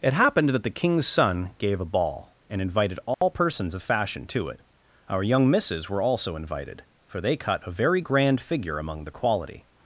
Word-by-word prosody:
It 130 - +2
happened 150 - +5
that 130 -4 0
the - - -2
King's 170 -4 +2
son 90 -5 +3
gave 100 -2 -1
a 95 - -4
ball, 80 - -3 0.2
and 100 -2 -5
invited 95 0 -1
all 180 +8 +1
persons 145 - -1
of 95 - -9
fashion 105 -5 -1
to - - -3
it. - - -12 0.5
Our 95 0 -1
young 130 +4 +5
misses 95 - +2
were 100 0 -3
also 115 -8 +1
invited, 80 0 -9 0.2
for - - -9
they - - +1
cut - - -3
a - - -7
very 175 - +2
grand 135 -5 +3
figure 110 - -4
among 75 0 -8
the 75 - -12
quality. 75 - -3
105 Hz, 200 wpm, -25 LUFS, 90-135 Hz, 0.5 s, happened